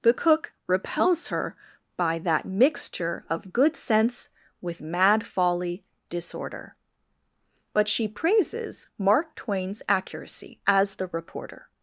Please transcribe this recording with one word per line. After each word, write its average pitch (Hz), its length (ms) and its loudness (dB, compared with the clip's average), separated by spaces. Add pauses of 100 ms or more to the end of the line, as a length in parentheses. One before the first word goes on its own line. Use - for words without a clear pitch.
The 233 100 6
cook 311 400 2 (140)
repels 302 600 2
her 165 280 -4 (420)
by 165 220 0
"that 160 260 0
mixture 190 840 0
of 165 240 -4
good 294 220 2
sense - 540 0 (320)
with 175 200 -6
mad 185 440 2
folly 180 580 0 (260)
disorder"; 165 680 -6 (1000)
but 208 140 4
she 220 200 0
praises 320 920 0
Mark 208 380 2
Twain's 190 540 -6
accuracy - 760 -8
as 196 280 2
the 185 120 -4
reporter. - 600 -10 (140)